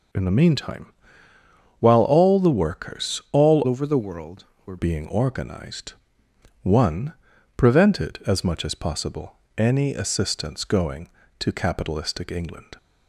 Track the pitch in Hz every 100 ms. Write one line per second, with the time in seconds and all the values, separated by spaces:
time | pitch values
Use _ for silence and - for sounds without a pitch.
0 | _ 101 92 101 170 135 - - - _
1 | _ _ _ _ _ _ _ _ 113 117
2 | - 151 185 196 180 117 78 - - -
3 | - - _ 143 151 156 127 127 143 143
4 | 101 85 80 95 _ _ - 90 87 80
5 | 76 101 131 - 62 - - - - -
6 | _ _ _ _ _ _ - 113 104 78
7 | 143 - _ _ _ - 120 139 208 -
8 | 76 - - 98 92 80 76 - 85 82
9 | - 78 80 _ _ - 113 135 139 -
10 | 101 - 98 - 78 - - 101 82 69
11 | 87 _ _ _ - - 90 - - 78
12 | - - 87 87 82 - - - _ _